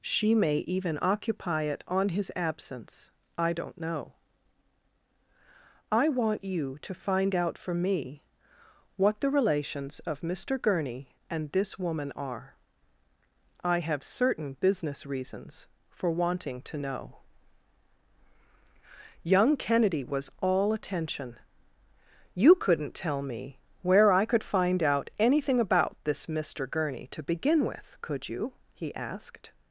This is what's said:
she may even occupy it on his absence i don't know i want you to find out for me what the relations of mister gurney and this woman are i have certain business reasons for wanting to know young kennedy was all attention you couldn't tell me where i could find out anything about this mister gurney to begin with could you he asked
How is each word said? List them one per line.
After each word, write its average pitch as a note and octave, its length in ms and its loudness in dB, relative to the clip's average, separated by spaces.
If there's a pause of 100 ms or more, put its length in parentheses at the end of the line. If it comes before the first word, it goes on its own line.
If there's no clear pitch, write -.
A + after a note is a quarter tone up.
she - 320 2
may E3 260 4
even F3+ 400 -2
occupy F#3 640 -2
it D3+ 240 -4
on F#3+ 220 0
his F#3 260 -2
absence - 760 -6 (260)
i E3+ 140 0
don't E3 260 -6
know E3 360 -6 (1800)
i B3 160 4
want A3+ 340 2
you D3+ 400 -2
to - 120 -8
find F#3+ 400 0
out F3 240 0
for - 160 -4
me F3 480 -2 (760)
what G3+ 240 2
the C#4 100 2
relations D3 720 0
of D#3 220 -6
mister F3+ 340 -4
gurney D3 600 -2 (120)
and D#3 220 -4
this G3 300 -2
woman D#3+ 320 -2
are C3 420 -8 (1080)
i F3 160 2
have D3+ 240 -2
certain D#3+ 560 -2
business F#3 440 0
reasons C3 640 -8 (240)
for F3 220 -2
wanting E3+ 500 -2
to - 160 -8
know B2+ 400 -6 (2000)
young G3+ 340 6
kennedy G3 480 2
was C#3 260 -4 (120)
all F#3+ 320 2
attention D#3 640 -6 (960)
you C4 200 10
couldn't D3+ 400 2
tell C#3+ 280 -2
me B2 380 -8 (200)
where G3 320 6
i G3 140 4
could - 180 2
find F3+ 380 2
out C#3+ 260 0 (100)
anything B3+ 400 4
about F#3 460 2
this - 240 -2
mister D#3 380 -4
gurney D3 460 -4
to D3 100 -8
begin C4 420 2
with - 380 -6
could C#3 260 -4
you E3+ 240 -4 (220)
he - 200 -8
asked - 580 -10 (180)